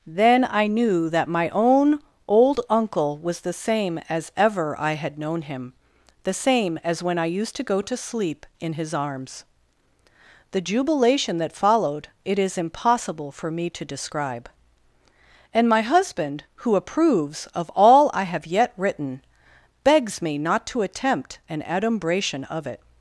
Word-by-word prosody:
Then 235 +9 +5
I 210 +1 +2
knew 210 -7 +1
that 165 -1 +1
my 170 0 0
own 270 - +4 0.3
old 240 +6 +5
uncle 175 -10 0
was 170 +1 -5
the 175 0 -5
same 200 -5 -2
as 160 -1 -4
ever 185 -8 +1
I 155 +1 0
had 150 0 -7
known 160 +2 -4
him, 130 -4 -11 0.5
the 190 - -2
same 200 -7 +1
as 170 0 -2
when 175 -1 -1
I 165 - 0
used 195 +7 -4
to 280 - -5
go 195 -3 0
to 250 +4 -6
sleep 205 -10 -5
in 165 -2 -5
his 165 0 -6
arms. 140 -4 -6 1.1
The 190 - -1
jubilation 245 - +2
that 160 -2 -4
followed, 200 -8 +2 0.2
it 200 +1 -1
is 190 -1 0
impossible 175 - -1
for 165 +2 -7
me 170 +1 -4
to 165 0 -10
describe; 140 -3 -7 1.0
and 230 +1 +5
my 220 -1 +5
husband, 235 - 0
who 230 -4 0
approves 185 - +1
of 170 -1 -5
all 260 +8 +8
I 195 - -1
have 170 -3 -6
yet 210 +9 +1
written, 145 -9 -4 0.6
begs 275 - +4
me 155 -3 -3
not 185 +10 -1
to 235 -4 -2
attempt 250 +7 -3
an 155 -2 -6
adumbration 180 -6 -1
of 160 -3 -7
it. - - -10
180 Hz, 160 wpm, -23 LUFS, 160-225 Hz, 1.1 s, all